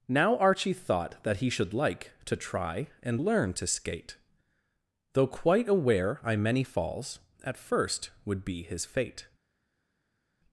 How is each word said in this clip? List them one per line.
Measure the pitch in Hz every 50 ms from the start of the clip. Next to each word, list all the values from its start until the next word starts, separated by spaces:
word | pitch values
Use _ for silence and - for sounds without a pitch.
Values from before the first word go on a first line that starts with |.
| _
Now | - 127 143 165 208 240
Archie | - 190 190 190 - - 196 180
thought | - - - 104 87 82 - - - -
that | 113 104
he | 92 131 123
should | - - 107 87 101
like | 120 151 113 90 - - - - _ -
To | - -
try | - - - - 107 90 82 82 101 147 - - _
and | - 117 120 120
learn | 151 208 233 208 135 92 87
to | - 98
skate, | 90 - - _ - 85 80 - - - _ _ _ _ _ _ _ _ _ _ _ _ _ _ _ _ _ _ _ _
Though | 135 135
quite | 131 - - - 165 180 226 240 240
aware | 202 190 143 123 110 90 90 101 143 - -
I | - 110
many | 104 104 110 123 131 131
falls | - - 95 82 - - 98 135 - - - _ _ _ _ -
At | 135 -
first | - - - 247 202 110 95 - - - - - - _
would | 104 101 92 -
be | 101 90 87 85
his | - 90 82 -
fate. | - - 131 123 - - - - _ _ _ _ _ _ _ _ _ _ _ _ _ _ _ _ _ _ _ _ _ _ _ _ _